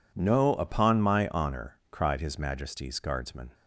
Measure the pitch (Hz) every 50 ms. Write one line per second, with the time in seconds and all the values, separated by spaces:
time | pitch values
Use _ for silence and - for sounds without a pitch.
0 | _ _ _ - 87 101 117 135 135 143 120 - 80 - - - 107 110 113 110
1 | 104 101 101 104 104 - - 85 78 71 65 62 55 - _ _ _ _ - -
2 | 85 76 71 69 80 76 69 - 76 69 69 65 69 67 - - 69 65 65 -
3 | - 73 69 64 60 - - 64 60 60 - _ _